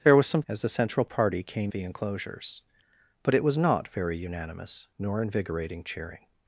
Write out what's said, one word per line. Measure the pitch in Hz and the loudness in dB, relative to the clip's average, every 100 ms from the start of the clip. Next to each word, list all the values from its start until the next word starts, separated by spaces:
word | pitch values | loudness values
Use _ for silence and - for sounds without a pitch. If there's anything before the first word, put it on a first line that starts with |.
There | 151 | 10
was | 139 | 8
some | 139 160 - | 8 2 0
as | 107 | -2
the | 117 | 0
central | - 113 - | 2 2 0
party | 117 - 107 90 | -2 0 0 0
came | - 113 104 | -6 -4 -4
the | 101 | -4
enclosures, | 92 - 104 101 - - - - _ _ _ _ _ _ | -8 -6 -6 -6 -8 -10 -10 -10 _ _ _ _ _ _
but | - | 2
it | 131 | 4
was | 151 147 | 2 2
not | 170 101 - | 2 2 -2
very | - 87 85 | -4 -4 -4
unanimous | 87 87 82 85 90 - - - | -6 -6 -8 -10 -6 -8 -8 -8
nor | 101 104 | -4 -2
invigorating | 113 104 90 82 80 85 | -2 -2 -2 -4 -4 -8
cheering. | - - 85 85 _ _ | -10 -10 -10 -14 _ _